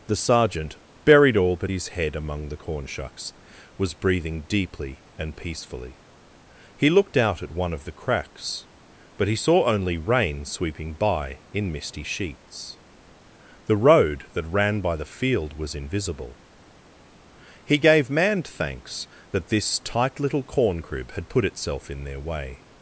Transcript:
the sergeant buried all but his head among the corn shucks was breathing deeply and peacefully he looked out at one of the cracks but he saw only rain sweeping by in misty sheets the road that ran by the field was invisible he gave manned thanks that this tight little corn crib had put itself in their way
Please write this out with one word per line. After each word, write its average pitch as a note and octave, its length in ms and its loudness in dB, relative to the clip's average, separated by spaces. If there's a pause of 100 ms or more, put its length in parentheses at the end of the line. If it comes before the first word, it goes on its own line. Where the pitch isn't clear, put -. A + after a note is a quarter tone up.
the G#2+ 80 2
sergeant G#2 600 0 (280)
buried D3 320 10
all F2+ 200 4
but F#2+ 140 -4
his F#2 200 -4
head D#2 260 -2
among D2+ 340 -6
the D2 80 -8
corn D2 300 -8
shucks - 460 -12 (440)
was F#2+ 180 -2
breathing E2 480 0
deeply D#2 640 -4 (100)
and D#2 200 -8
peacefully C2 640 -12 (800)
he C#3+ 120 2
looked F#3+ 280 4
out G#2 260 2
at D#2+ 80 -12
one F2 220 -2
of D2+ 120 -8
the E2+ 80 -12
cracks - 720 -6 (500)
but G2 100 0
he A2 80 0
saw D#3+ 320 2
only F#2+ 300 0
rain E2 480 -2
sweeping D#2 500 -6
by D#2 560 -2
in G2 220 -4
misty D2 320 -10
sheets - 760 -10 (880)
the G#2+ 120 2
road G#2 560 6
that E2 120 -4
ran G2+ 360 0
by E2+ 140 0
the D2 100 -8
field F#2 480 -2
was D2+ 220 -8
invisible D2 640 -6 (1200)
he D3 140 2
gave D#3 320 6
manned F3 380 0
thanks - 600 -8 (240)
that F#2 180 -2
this - 300 0
tight B2 400 -2
little C#3 240 0
corn G2 380 0
crib C2 300 -8
had - 160 -8
put A2+ 180 2
itself - 440 -6
in C#2 140 -10
their C#2 160 -10
way C#2 500 -10 (120)